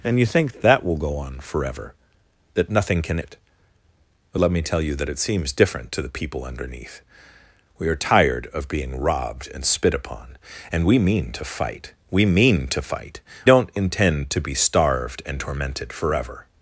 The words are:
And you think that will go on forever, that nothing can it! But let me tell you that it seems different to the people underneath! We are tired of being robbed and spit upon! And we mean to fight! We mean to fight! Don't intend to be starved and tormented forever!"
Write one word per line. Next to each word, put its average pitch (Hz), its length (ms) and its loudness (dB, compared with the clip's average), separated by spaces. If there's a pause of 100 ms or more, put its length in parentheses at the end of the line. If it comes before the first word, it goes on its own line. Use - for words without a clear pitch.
And 120 160 2
you 123 60 6
think 147 360 0
that 127 220 6
will 85 140 0
go 73 200 -2
on 67 240 -8
forever, 65 520 -6 (600)
that 87 160 0
nothing 98 300 2
can 82 180 -2
it! - 180 -8 (960)
But - 80 -2
let 87 140 4
me 85 100 0
tell 80 180 -2
you 76 160 -2
that 71 120 -4
it 71 100 -8
seems 90 340 -2
different - 400 0
to - 100 -4
the 67 60 -6
people 67 360 -8
underneath! 62 580 -12 (760)
We 82 80 -2
are 80 80 0
tired 67 580 2
of 69 140 -4
being 65 320 -6
robbed 65 520 -4
and 64 120 -10
spit - 300 2
upon! - 440 -12 (320)
And 82 160 0
we 120 140 6
mean 87 320 2
to - 120 -10
fight! - 500 -8 (180)
We 98 140 4
mean 92 420 4
to - 140 -2
fight! - 380 -8 (240)
Don't 127 320 8
intend 87 560 0
to 90 100 0
be 71 140 -6
starved 67 720 0
and 69 120 -6
tormented 67 540 -6
forever!" 67 540 -4 (140)